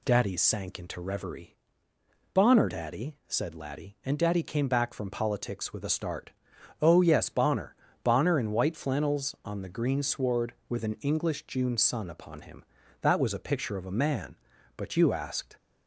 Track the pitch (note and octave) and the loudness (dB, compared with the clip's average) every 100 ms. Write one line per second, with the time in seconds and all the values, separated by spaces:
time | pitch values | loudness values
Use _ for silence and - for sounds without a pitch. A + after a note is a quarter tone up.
0 | - B2 G#2+ F2+ - G#2+ F#2+ - E2+ - | 4 2 2 0 0 0 -6 -10 -10 -8
1 | F2+ G2 F#2 C#2+ E2+ _ _ _ _ _ | -4 -4 -6 -10 -14 _ _ _ _ _
2 | _ _ _ F#3 G#3+ B3 G#2 E2+ D#2+ E2+ | _ _ _ 4 6 6 4 -2 -6 -6
3 | C3+ - _ - F#2 D#2+ D2+ C#2+ G2 - | -8 -10 _ -4 -4 -6 -10 -10 -12 -10
4 | C3 C#3+ E3 F3 D3+ D3+ C3+ A#2+ A#2+ - | -4 0 2 2 0 0 2 2 0 -4
5 | G2 - A2 G2+ - G2 - G2 G2 - | -8 -2 -2 0 -4 -8 -8 -8 -4 -4
6 | F#2+ D#2 - _ _ - - - D#3 F3 | -4 -6 -10 _ _ -20 -20 2 4 6
7 | F3 C3+ - - C#3 B2 C#2 _ _ _ | 6 4 2 0 0 0 -4 _ _ _
8 | A#2+ B2 E3+ D#3+ A2 G#2+ C#3+ - C3+ C3+ | 2 4 4 2 2 2 0 0 -2 0
9 | D3+ D3 C#3 - - G2+ F#2+ F#2 A#2+ C#3 | 0 0 -4 -10 -8 -6 -6 -2 0 0
10 | C#3+ - B2+ A#2+ A#2 - _ A#2+ A2 G#2+ | -2 -2 0 0 -2 -8 _ -2 -2 -2
11 | C#3 D#3 E3 D3 - C3 B2+ A#2 - A#2+ | -2 0 0 -2 -4 -2 0 0 0 0
12 | F#2 D#2+ - D2+ - - - _ _ _ | -6 -8 -12 -12 -12 -16 -20 _ _ _
13 | C#3+ F3 B2 G2+ - C3+ - G2 F#2 G2+ | 2 2 0 -2 -4 -4 -2 -6 -2 0
14 | D3 B2 C#2+ - _ _ _ - G2+ E3+ | 0 0 -4 -14 _ _ _ -10 -4 4
15 | D#3+ E2+ - - - - _ _ | 4 2 -4 -8 -10 -20 _ _